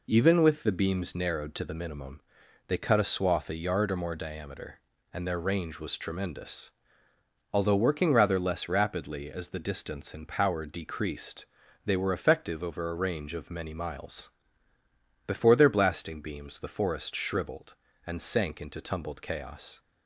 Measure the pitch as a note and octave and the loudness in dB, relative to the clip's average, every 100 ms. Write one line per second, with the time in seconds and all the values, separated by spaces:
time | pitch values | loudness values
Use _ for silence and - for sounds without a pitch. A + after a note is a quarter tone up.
0 | - A2+ C#3 E3+ D#3 D3+ A2 F2+ G2 F#2 | 4 6 8 8 6 6 -2 2 2 2
1 | F2 F2+ F2+ D#2+ D2+ - E2+ E2 E2+ D2 | 0 0 -2 -2 -4 -6 -6 -4 -6 -6
2 | C2+ C#2 _ _ _ _ - F#2 - G#2+ | -10 -12 _ _ _ _ -4 -4 4 4
3 | G2+ - F#2 E2 - E2 F2 F#2+ G#2 F#2 | 4 2 4 2 0 -4 0 0 0 0
4 | E2+ E2 D#2+ D#2 D2 C2+ C2 - _ _ | -2 -6 -8 -8 -12 -12 -14 -16 _ _
5 | _ F2+ F2 F2 E2+ G2 E2+ - D#2+ - | _ -6 -2 -2 0 -2 -2 -8 -6 -6
6 | - E2+ F#2+ C#2+ - - - _ _ _ | -6 -4 -4 -6 -6 -8 -8 _ _ _
7 | _ _ _ _ _ G2+ G2+ G2+ A#2+ D3 | _ _ _ _ _ 2 4 4 4 2
8 | F3 B2 G2+ F#2+ F2+ E2+ - F#2 G#2 F2 | 4 6 6 4 2 -2 0 0 0 -2
9 | C#2+ D2 C#2+ F2+ F2 F2+ D#2+ F#2 - D2 | -6 -8 -6 -8 -6 -6 -2 -2 -4 -8
10 | - D#2 D#2 - G2+ E2 D#2 F2 D#2+ - | -8 -10 -8 0 0 0 -6 -10 -10 -4
11 | G2+ C#2+ - - - _ _ _ - F#2+ | -4 -2 -8 -10 -14 _ _ _ -2 0
12 | F#2+ F2+ - D#3+ - D#2+ E2+ E2 E2+ E2+ | 0 2 4 2 0 -4 -6 -4 -6 -2
13 | F#2 E2 D2 E2 - E2+ D#2+ D#2+ E2+ D2 | -2 -2 -6 -8 -8 -8 -8 -6 -8 -8
14 | - - - _ _ _ _ _ _ _ | -6 -8 -8 _ _ _ _ _ _ _
15 | _ _ - G2 A2+ A#2+ C#3+ G#2 F#2+ - | _ _ -8 4 6 8 8 6 2 2
16 | - D#2+ D2+ C#2+ C#2+ - - - G2 D2+ | -6 -8 -10 -10 -8 -8 -8 -2 -2 0
17 | - - - G2+ D2+ C2 - - _ _ | -4 -4 -2 -2 -4 -10 -16 -20 _ _
18 | - F2 - A#2 F2 D2+ D#2 - - F2+ | -8 -2 2 2 0 -4 -10 -8 -4 -4
19 | D2+ D2 - D#2 C2+ D#2 - - _ _ | -4 -10 -8 -8 -8 -10 -10 -10 _ _